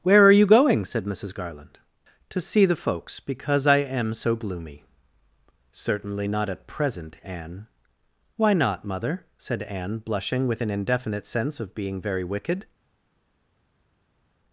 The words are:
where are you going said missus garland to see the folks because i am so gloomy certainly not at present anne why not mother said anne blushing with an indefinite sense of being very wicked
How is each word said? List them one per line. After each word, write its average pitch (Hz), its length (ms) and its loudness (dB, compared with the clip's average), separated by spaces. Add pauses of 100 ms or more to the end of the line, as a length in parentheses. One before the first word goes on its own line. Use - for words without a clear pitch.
where 202 220 8
are 196 60 10
you 202 160 8
going 214 380 6
said 101 200 -6
missus 98 260 -6
garland 78 460 -10 (520)
to 180 120 -4
see 208 240 4
the 175 100 2
folks - 440 -6
because 143 480 -2
i 143 100 6
am 131 360 -2
so 117 220 0
gloomy 85 480 -8 (880)
certainly 101 560 -4
not 104 240 -2
at - 180 -10
present 90 540 -6
anne 90 460 -12 (680)
why 214 160 4
not 120 320 0
mother 107 400 -4 (120)
said 107 260 -6
anne 98 340 -6
blushing 113 500 -2
with 120 160 -2
an 110 80 -2
indefinite 104 560 -2
sense 120 340 -4
of 101 140 -8
being 98 260 -4
very 92 240 -2
wicked 104 440 -4 (1800)